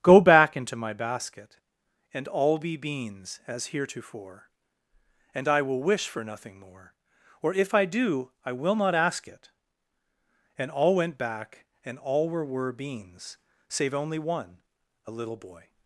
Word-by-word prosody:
Go 180 +2 +13
back 160 -6 +9
into 130 -1 -7
my 110 -2 -6
basket 115 +3 -7 0.6
And - - -7
all 150 +3 +2
be 165 +1 -6
beans 120 -11 -9
as 120 -1 -6
heretofore. 120 - -10 0.9
And 130 +3 -5
I 145 0 +5
will 135 -2 -3
wish 200 +2 +2
for 115 - -8
nothing 105 -2 -14
more; 95 -1 -24 0.5
Or 155 +1 0
if 195 +1 0
I 205 -2 +6
do, 180 - -1
I 125 - -5
will 160 +11 0
not 195 -4 +2
ask 165 +1 +1
it!" - - -22 1.1
And 130 -1 -5
all 165 +7 +3
went 170 -4 -1
back, 110 -3 -8 0.2
and 125 +1 -11
all 145 +4 0
were 165 -2 -4
were 130 -1 -4
beans, 120 -9 -12 0.3
Save 140 -1 -2
only 150 +3 -4
one, 155 - -6 0.4
a - - -13
little 115 0 -9
boy. 90 -6 -21
135 Hz, 160 wpm, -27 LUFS, 115-160 Hz, 1.1 s, Go